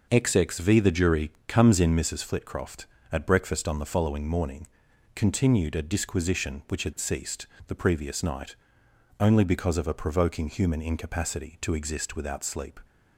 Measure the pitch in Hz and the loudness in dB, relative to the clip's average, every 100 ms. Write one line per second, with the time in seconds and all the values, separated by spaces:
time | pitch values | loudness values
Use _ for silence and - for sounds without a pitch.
0 | _ 120 - 101 82 - 87 110 98 85 | _ 2 4 2 2 0 4 6 6 4
1 | 87 80 78 _ - 117 117 92 85 82 | 4 2 -2 _ -2 6 6 8 6 4
2 | 80 76 - 92 - 67 65 - - _ | 0 -6 -6 -6 -6 -10 -10 -14 -20 _
3 | _ 80 76 92 - 82 - 76 76 92 | _ -6 2 2 2 -4 -2 -4 -2 -2
4 | 80 73 76 85 73 69 - _ _ _ | -2 -2 -2 -2 -2 -8 -18 _ _ _
5 | _ - 104 - 131 117 76 82 76 101 | _ -2 0 2 2 2 0 -4 -4 -4
6 | - 95 85 90 78 67 - - - - | -2 -2 -2 -2 -4 -10 -8 -6 -6 -8
7 | - 76 - - - - - 92 98 80 | -6 -6 -6 -12 -14 -20 -12 -2 0 0
8 | 71 - 87 67 67 - _ _ _ _ | -4 -4 -4 -6 -12 -18 _ _ _ _
9 | _ - 104 110 92 90 90 82 80 - | _ 0 4 6 4 2 0 -2 -4 -4
10 | - 85 87 - 76 - 92 78 80 80 | -2 0 0 0 -6 0 0 0 -4 -6
11 | 82 87 82 - 71 - - 80 73 76 | -4 -6 -4 -6 -10 -8 -4 -4 -4 -6
12 | - - 71 71 - - 69 - - _ | -6 -8 -8 -8 -8 -8 -10 -14 -20 _
13 | _ | _